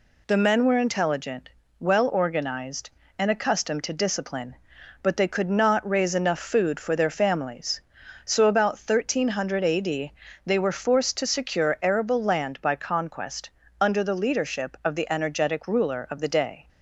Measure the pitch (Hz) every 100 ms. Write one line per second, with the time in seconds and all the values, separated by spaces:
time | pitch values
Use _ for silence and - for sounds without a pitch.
0 | _ _ - 202 202 220 254 247 240 208
1 | 165 143 135 127 - _ _ _ 170 202
2 | 247 196 175 160 139 127 131 139 - _
3 | _ - 196 214 - 196 - 151 160 160
4 | 202 - - 131 123 - _ - - -
5 | 190 185 190 - 180 202 220 214 196 196
6 | 185 180 180 170 - 233 170 147 - 160
7 | 160 - 202 170 131 120 - - _ _
8 | - - - - 214 214 208 - - 220
9 | - 262 254 202 196 196 180 170 190 143
10 | 143 - - - - 196 190 180 - 254
11 | 254 - 254 - 262 175 151 - 180 208
12 | 220 247 214 175 139 135 151 143 - 170
13 | 165 - 123 - - _ _ _ 202 202
14 | 196 185 220 262 151 - 131 - - 151
15 | - 156 156 151 151 156 - 233 165 127
16 | - 143 151 156 123 - _ _